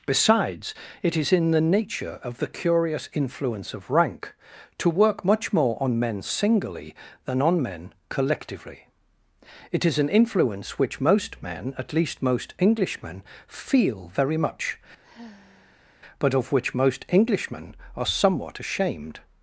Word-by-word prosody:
Besides, 215 +11 +3 0.3
it 170 -2 +1
is 155 +1 0
in 165 -3 +4
the 160 -1 +4
nature 200 +7 0
of 120 -1 -8
the - - -1
curious 165 -3 0
influence 125 - -4
of - - -11
rank - - +1 0.5
to - - +3
work 205 +4 +3
much 210 +4 +1
more 135 - +2
on 125 -3 +1
men 115 -5 -2
singly 210 0 -1 0.3
than 130 0 -1
on 165 +3 +3
men 90 -8 -7 0.2
collectively; 135 +3 -4 0.8
it - - 0
is 160 -3 +2
an 145 0 +2
influence 195 - +2
which - - 0
most - - +2
men 130 +1 -7
at 130 +3 -8
least 160 -2 0
most 125 -2 -1
Englishmen 200 +1 0 0.2
feel 120 - 0
very 140 - 0
much, - - -2 1.4
but 135 -1 +2
of 130 +1 -1
which 130 -2 +1
most 130 +1 +1
Englishmen 200 +3 +1 0.2
are - - -3
somewhat - - +1
ashamed. 75 +1 -4
150 Hz, 140 wpm, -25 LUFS, 130-185 Hz, 1.4 s, in